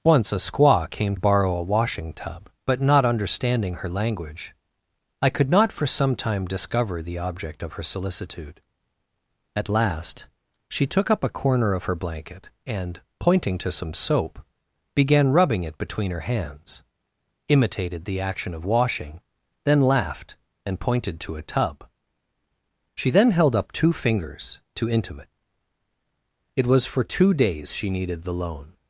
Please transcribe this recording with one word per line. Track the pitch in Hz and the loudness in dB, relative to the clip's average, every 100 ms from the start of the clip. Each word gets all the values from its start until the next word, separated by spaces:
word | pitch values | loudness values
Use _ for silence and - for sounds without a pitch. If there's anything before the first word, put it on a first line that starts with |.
Once | 160 151 107 | 6 6 4
a | 95 | 0
squaw | - - 143 101 80 | -2 4 6 6 0
came | - 104 | -4 -2
borrow | 98 101 101 95 87 | 2 4 4 2 0
a | 87 | 0
washing | 104 120 - 82 | 0 0 -4 -8
tub, | - 82 85 - _ - | -10 -10 -12 -16 _ -4
but | 127 | 0
not | 139 143 123 | 4 4 4
understanding | 117 98 - 123 123 98 87 | 0 0 -2 0 0 -2 -4
her | 90 | -4
language, | 92 113 98 78 78 - _ _ _ _ _ _ _ | -2 -2 -4 -8 -12 -16 _ _ _ _ _ _ _
I | 139 | -2
could | - 135 | 2 2
not | 180 220 | 4 2
for | - 143 | 0 -2
some | - 139 120 | 0 0 0
time | 113 101 92 | -2 -2 -2
discover | 95 - 117 110 85 | -4 -2 -2 -2 -4
the | 82 87 | -6 -6
object | 90 90 80 - | -6 -6 -10 -8
of | 95 | -10
her | - | -8
solicitude; | 82 95 95 - 92 - 76 - _ _ _ _ _ _ _ _ _ | -6 -4 -2 -4 -4 -8 -12 -14 _ _ _ _ _ _ _ _ _
at | 104 - | -6 0
last | 107 110 82 - - - _ _ _ _ | 2 2 0 -6 -10 -14 _ _ _ _
she | - 139 | -4 0
took | - 202 | 0 2
up | 214 | 0
a | 120 | 0
corner | - 135 127 110 | -2 0 2 2
of | 92 | 0
her | - | -2
blanket, | 87 87 80 - 92 - _ - | -4 -4 -6 -12 -16 -20 _ -8
and, | 104 90 85 _ _ | -6 -6 -8 _ _
pointing | - 185 - 92 | 2 2 2 -2
to | 90 | -2
some | - 80 | -2 -4
soap, | - - 113 80 - - _ _ _ _ - | -4 0 0 -2 -10 -20 _ _ _ _ -2
began | 139 147 139 | 4 4 4
rubbing | 147 175 104 | 4 2 0
it | 80 - | -4 -6
between | - - 98 | -6 -4 -4
her | 85 95 | -4 -4
hands, | 120 73 71 - - _ _ _ _ _ _ - | -4 -4 -10 -16 -16 _ _ _ _ _ _ 2
imitated | 143 113 - 90 85 85 | 4 4 0 -4 -6 -6
the | 95 | -4
action | 95 95 - 82 | -4 -4 -8 -6
of | |
washing, | 87 117 123 - 76 82 _ _ _ _ | 0 2 2 -2 -8 -14 _ _ _ _
then | - 147 | 2 4
laughed, | 131 135 82 - - - _ _ 101 | 4 2 -2 -8 -14 -20 _ _ -8
and | 95 | -4
pointed | - 120 101 82 | -2 -2 -4 -8
to | - 78 | -8 -8
a | - | -4
tub; | 135 104 - - _ _ _ _ _ _ _ _ _ _ - | -2 -2 -4 -20 _ _ _ _ _ _ _ _ _ _ -4
she | 131 | 4
then | 151 240 | 6 6
held | 175 156 | 6 4
up | 113 - | 4 -2
two | - 160 | 0 2
fingers, | - 120 110 78 69 - - _ | 2 0 0 -4 -12 -16 -18 _
to | - 117 | -6 0
intimate | 117 - 71 - _ _ _ _ _ _ _ _ _ _ _ _ - | 0 -2 -10 -16 _ _ _ _ _ _ _ _ _ _ _ _ -2
it | 120 | 4
was | 131 - | 4 2
for | - | -2
two | 113 - 190 | -2 2 4
days | 160 110 78 73 | 4 2 0 -4
she | - 101 | -4 -2
needed | 95 90 85 | -2 -2 -4
the | 87 | -4
loan. | 87 87 76 76 _ | -4 -4 -6 -12 _